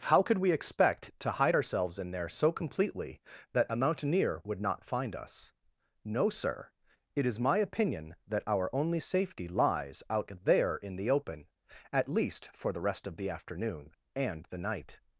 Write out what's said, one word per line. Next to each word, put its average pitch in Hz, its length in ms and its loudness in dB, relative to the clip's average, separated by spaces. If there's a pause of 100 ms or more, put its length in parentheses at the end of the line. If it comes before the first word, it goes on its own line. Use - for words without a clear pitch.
"How 170 180 8
could 196 180 4
we 185 140 4
expect - 640 2
to 117 140 -2
hide 143 240 4
ourselves 95 440 0
in 90 120 -4
there 90 180 -4
so 156 240 2
completely 160 720 -4 (320)
that 120 160 4
a 117 60 0
mountaineer 143 680 2
would 101 160 -4
not 98 240 -2
find 123 320 -4
us? - 380 -14 (500)
No, 120 240 2
sir, - 420 -4 (460)
it 139 80 2
is 117 160 0
my 135 160 4
opinion 127 580 0 (140)
that 104 180 0
our 98 280 2
only 165 260 0
safety 180 480 -2
lies 87 600 0
out 107 200 -2 (140)
there 110 320 4
in 95 200 -6
the 101 140 -2
open, 82 360 -2 (480)
at 135 160 2
least 156 440 -2
for 101 200 -2
the 85 80 -6
rest 98 240 -2
of 85 100 -6
the 95 140 -4
afternoon 85 600 -6 (220)
and 92 360 -4
the 90 80 -8
night." 92 420 -6 (200)